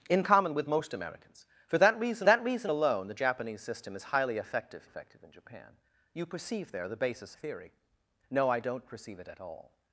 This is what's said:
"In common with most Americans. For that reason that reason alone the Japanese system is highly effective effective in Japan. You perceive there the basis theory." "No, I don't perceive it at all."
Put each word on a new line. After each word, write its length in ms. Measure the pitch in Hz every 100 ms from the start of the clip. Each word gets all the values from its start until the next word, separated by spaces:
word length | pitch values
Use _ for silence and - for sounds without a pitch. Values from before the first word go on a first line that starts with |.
| -
"In 140 | 185
common 300 | 190 202 185
with 140 | 143 147
most 260 | 151 151
Americans. 520 | 104 82 - - - - _ _
For 100 | 165
that 220 | 196 226
reason 280 | 240 226
that 200 | 196 240
reason 260 | 240 247 202
alone 400 | 151 151 104 95
the 60 |
Japanese 480 | 104 131 127 113 107
system 340 | - 113 - 98
is 80 |
highly 340 | - 139 131 110
effective 480 | 98 120 - -
effective 400 | - - - -
in 80 | 80
Japan. 460 | 76 - 117 - _ _ _ _
You 120 | 165 170
perceive 460 | 175 - 220 175
there 160 | 92 90
the 80 | 107
basis 400 | 127 117 101
theory." 420 | - 151 101 - _ _ _ _ _ _
"No, 200 | 135 135
I 100 | 120
don't 260 | 120 123
perceive 340 | - 113 - 92
it 80 | 87
at 140 | 78
all." 300 | 92 80 - _ _